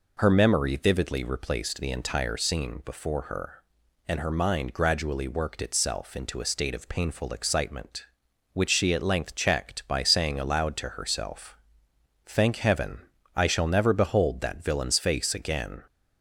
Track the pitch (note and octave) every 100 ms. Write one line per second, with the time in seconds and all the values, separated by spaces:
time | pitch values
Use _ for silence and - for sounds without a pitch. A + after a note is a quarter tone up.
0 | _ - G#2+ F#2+ A2 E2+ C#2 C#2 G2 F#2
1 | E2+ C#2 A#1+ C2 - B1+ - - C2+ B1+
2 | - D2 A#1+ A1+ - E2 B1+ A1+ - -
3 | D#2+ D2 - G1+ G1+ - _ _ _ _
4 | - D#2+ D#2+ D#2+ F2+ F2 B1+ - E2 D#2
5 | D2+ C2+ C2+ D2 D#2 - - - - G1+
6 | - - - B1 - - C#2+ B1 - -
7 | E2+ - - - - D#2+ C#2+ C2+ - -
8 | - _ _ _ _ F#2+ F#2+ - F#2+ E2+
9 | F#2 F#2 D2+ - - D2+ - - - C#2
10 | C#2 - D#2+ C#2 C2+ D2+ D#2 C#2+ - -
11 | - - - - - - _ _ _ _
12 | _ _ - - A2 A2+ A2+ F#2 G1+ -
13 | - _ _ - F2 - E2 F#2 A2+ G2+
14 | G2 G#2+ D#2+ A#1+ - D#2+ E2 C#2+ C2 -
15 | F#2 D#2 - - - D2+ G#1 G#1 - _
16 | _ _